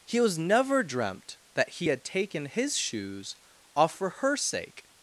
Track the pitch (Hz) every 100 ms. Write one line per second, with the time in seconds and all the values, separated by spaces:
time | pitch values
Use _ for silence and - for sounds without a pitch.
0 | - 233 233 165 165 226 269 269 180 123
1 | 104 95 - - _ - 127 - 165 131
2 | - 190 196 160 143 220 285 - - 110
3 | 98 98 95 - - - - 143 165 -
4 | 190 - 269 285 - 92 85 - - _